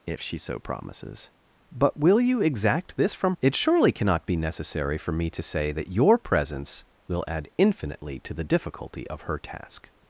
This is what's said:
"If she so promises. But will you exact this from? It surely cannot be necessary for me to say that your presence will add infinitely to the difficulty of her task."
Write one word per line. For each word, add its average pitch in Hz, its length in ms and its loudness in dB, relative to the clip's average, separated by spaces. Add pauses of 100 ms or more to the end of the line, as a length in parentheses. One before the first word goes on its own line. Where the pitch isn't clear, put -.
"If 82 140 -6
she - 160 -6
so 64 220 -6
promises. - 680 -10 (420)
But 135 260 0
will 175 220 6
you 247 220 2
exact 127 560 0
this 170 160 2
from? 185 300 0
It 139 120 4
surely 320 380 4
cannot 90 340 2
be 90 100 2
necessary 80 640 -2
for - 140 -4
me 82 180 0
to - 120 -6
say 76 300 0
that 78 200 -6
your 160 260 4
presence 71 680 -2 (220)
will 87 220 -2
add 80 280 -6
infinitely 151 640 0
to - 140 -10
the 80 100 -4
difficulty - 640 -4
of - 140 -10
her 78 160 -4
task." - 520 -12 (200)